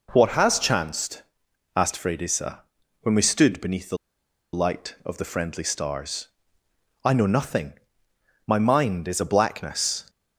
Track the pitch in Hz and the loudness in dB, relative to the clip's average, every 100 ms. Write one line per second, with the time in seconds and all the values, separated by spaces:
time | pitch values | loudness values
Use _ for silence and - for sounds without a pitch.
0 | - 127 110 147 214 - - 104 78 - | 4 6 6 4 2 2 0 0 -2 -8
1 | - - _ _ _ _ _ - 90 - | -8 -10 _ _ _ _ _ 0 0 0
2 | 90 85 87 - - - _ _ _ _ | -6 -4 -4 -4 -6 -12 _ _ _ _
3 | 117 107 - - 143 90 98 92 - 92 | 0 2 2 4 4 4 -6 -6 -6 -8
4 | _ _ _ _ _ 87 87 - - - | _ _ _ _ _ -2 -2 -2 -12 -12
5 | - 87 - 90 82 78 80 - 76 69 | -10 -8 -6 -4 -4 -4 -6 -4 -4 -6
6 | 71 - - _ _ _ _ _ _ _ | -8 -10 -12 _ _ _ _ _ _ _
7 | 131 131 101 120 - 107 73 - _ _ | 0 2 2 2 0 -4 -6 -14 _ _
8 | _ _ _ _ - 107 110 139 131 90 | _ _ _ _ -2 2 4 4 2 -2
9 | 85 90 85 101 110 - 78 - - - | -4 -4 2 2 2 -2 -10 -4 -4 -4
10 | - _ _ | -12 _ _